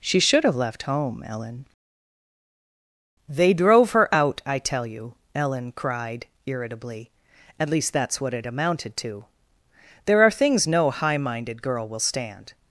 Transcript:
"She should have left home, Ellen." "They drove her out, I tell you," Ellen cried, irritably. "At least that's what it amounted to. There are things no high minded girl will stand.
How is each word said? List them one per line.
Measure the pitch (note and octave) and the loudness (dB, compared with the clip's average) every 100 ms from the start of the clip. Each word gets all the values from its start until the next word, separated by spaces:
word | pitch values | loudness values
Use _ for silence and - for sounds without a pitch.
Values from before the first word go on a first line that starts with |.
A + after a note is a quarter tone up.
"She | - F#3+ | 2 2
should | - G#3 | 4 4
have | B3 | 4
left | B2+ A#2+ - | 0 -4 -6
home, | - C#3+ C#3 A#2 | -4 -2 -2 -6
Ellen." | - A2+ A2+ A#2+ C3+ _ _ _ _ _ _ _ _ _ _ _ _ _ _ _ - | -10 -10 -10 -14 -16 _ _ _ _ _ _ _ _ _ _ _ _ _ _ _ -10
"They | C#3 F3+ | 2 2
drove | F3 F#3 A3+ A#3+ | 4 6 6 6
her | A3+ G#3 | 4 4
out, | D#3 D3 - | 4 2 -2
I | - C#3 | -6 -4
tell | - C3 | -4 -4
you," | A#2 A2 A#2 - _ | -6 -10 -14 -18 _
Ellen | C#3+ C#3+ C3 B2 | -4 -2 -4 -8
cried, | - C#3 A#2+ A#2 A#2+ - _ | -6 -6 -4 -6 -10 -14 _
irritably. | - C3 A#2 A2+ B2 A2 A#2 _ _ _ - _ | -8 -8 -8 -10 -12 -12 -16 _ _ _ -20 _
"At | D3+ | 0
least | D#3 - | 0 0
that's | D3+ B2 - | -2 -2 -2
what | C3 | -4
it | A#2+ | -4
amounted | A#2+ B2+ E3 E3 G#2+ - | -6 -2 -2 -2 -6 -8
to. | A#2 G#2 - _ _ _ _ _ - _ - | -8 -12 -16 _ _ _ _ _ -20 _ 2
There | G#3 | 6
are | A3 | 6
things | - C#4+ A#3+ D#3 | 6 2 2 2
no | E3+ D3+ | 2 2
high | - D#3 D3 | 0 -2 0
minded | C3+ A#2 A#2+ A#2 | -2 -4 -8 -8
girl | C3+ A#2+ A2 | -4 -4 -6
will | A2 | -4
stand. | - C3+ A2+ G2+ - _ _ | -4 -4 -8 -14 -20 _ _